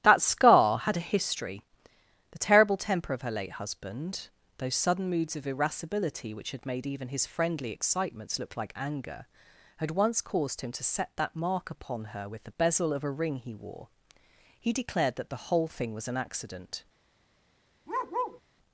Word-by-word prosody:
That - - +10
scar - - +8
had 215 -4 0
a 170 0 -4
history. 200 -1 -1 0.7
The - - -16
terrible 210 -1 +8
temper 185 -7 -1
of 130 - -5
her 120 - -4
late 100 -4 -5
husband 105 - -7 0.3
those 130 -1 -2
sudden 180 +1 +2
moods 165 -2 -1
of 145 -2 -7
irascibility 150 - -2
which 105 - -7
had 135 0 -11
made 125 0 -4
even 140 -2 -5
his 135 -1 0
friendly 165 -8 -2
excitements 120 - -1
look - - -9
like - - -6
anger 140 -1 -6 0.5
had 155 - -3
once 210 +7 +3
caused 140 -5 -2
him 125 - -6
to - - -7
set - - 0
that - - -2
mark 175 +2 -2
upon 120 -7 -8
her 100 0 -8
with 110 0 -12
the - - -15
bezel 165 -1 +3
of 140 - -4
a 145 - -1
ring 150 0 -2
he 120 -3 -11
wore. 105 - -14 0.7
He 235 - 0
declared 250 0 0
that - - -8
the - - -9
whole 165 -2 +3
thing 120 -8 -6
was 110 +3 -7
an 125 - -4
accident. 130 -1 -6
145 Hz, 175 wpm, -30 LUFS, 125-175 Hz, 0.7 s, That